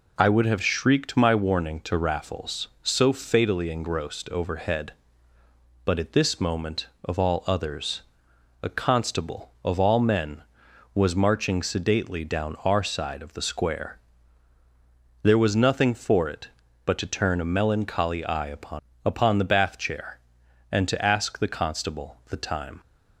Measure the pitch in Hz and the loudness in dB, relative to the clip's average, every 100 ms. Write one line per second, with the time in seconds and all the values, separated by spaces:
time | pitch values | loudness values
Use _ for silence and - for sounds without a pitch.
0 | _ - 101 107 113 104 - - 131 139 | _ 2 4 6 2 0 0 2 2 2
1 | 139 - 117 110 98 92 80 78 - 87 | 2 4 4 4 2 2 0 -6 -2 0
2 | 80 76 - - - - - _ - - | 0 -2 -6 -12 -8 -8 -10 _ -4 4
3 | 131 135 - 117 110 90 85 80 80 80 | 4 2 2 2 4 0 -2 -4 -4 -4
4 | 73 - - 87 85 78 - 80 78 - | -4 -10 -6 -4 -4 -4 -4 -4 -4 -16
5 | _ _ _ _ _ _ _ _ - 85 | _ _ _ _ _ _ _ _ -2 0
6 | 80 147 156 - 87 82 80 82 - _ | 2 2 2 0 -2 -2 -6 -8 -12 _
7 | - 90 92 85 - 92 80 71 - - | -6 0 2 0 0 -2 -2 -6 -6 -8
8 | - _ _ _ _ _ - - - 123 | -12 _ _ _ _ _ -8 -4 0 0
9 | - - 82 - - _ - 87 95 117 | 0 -4 -6 -10 -14 _ -4 2 4 4
10 | 117 101 76 76 - _ - - - 98 | 4 0 -2 -10 -18 _ -20 -20 -4 2
11 | 95 87 98 107 - 90 - 98 87 107 | 2 4 2 2 0 -2 -2 -2 0 0
12 | - 87 78 80 78 - 95 101 98 - | -2 -8 -4 -4 -4 -4 0 0 0 -6
13 | 73 69 76 - - - 87 78 - - | -6 -8 -12 -8 -8 -2 -2 -2 -10 -14
14 | _ _ _ _ _ _ _ _ _ _ | _ _ _ _ _ _ _ _ _ _
15 | _ _ 104 113 110 104 127 135 131 117 | _ _ 4 4 4 4 2 2 0 0
16 | - 101 78 71 - _ _ _ - 90 | 0 0 0 -8 -16 _ _ _ -4 -2
17 | 87 - 95 87 85 92 107 107 101 - | -4 -2 0 0 0 0 0 0 -2 -2
18 | 85 85 80 80 73 73 - 76 _ _ | -2 -2 -4 -4 -4 -10 -12 -12 _ _
19 | - - 117 101 95 98 95 - - 76 | -4 2 2 4 2 2 2 -2 -8 -8
20 | - - _ _ _ _ _ 104 95 - | -12 -16 _ _ _ _ _ 0 0 2
21 | 104 104 - - - - 82 78 - 76 | 2 2 0 -4 -4 -2 -4 -2 -6 -8
22 | 71 - _ - - 78 69 - _ _ | -12 -16 _ -8 -6 -6 -8 -16 _ _
23 | _ _ | _ _